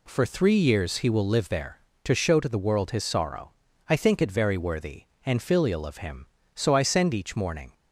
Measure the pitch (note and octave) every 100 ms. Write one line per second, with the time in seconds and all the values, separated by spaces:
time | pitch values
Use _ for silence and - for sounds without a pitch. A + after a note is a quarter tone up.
0 | - - B2 - F#3+ G#3+ D3+ G#2 F2 -
1 | B2+ A2 G2 A2+ G2 E2+ C#2+ - _ _
2 | - B2 - D#3+ A#2+ A2 G2+ G#2+ F#2+ A2
3 | - G2+ D#2 A#1+ - _ _ _ - D#3
4 | A3 G3+ C3 G2+ G#2 F#2+ F2 D#2+ D2+ C2+
5 | _ _ - A#2+ - F3+ C#3+ E2 D2+ -
6 | E2+ C2+ C2 _ _ - - C#3 C3 F#3
7 | F3+ A2+ - A#2 F#2 D#2 C2 _ _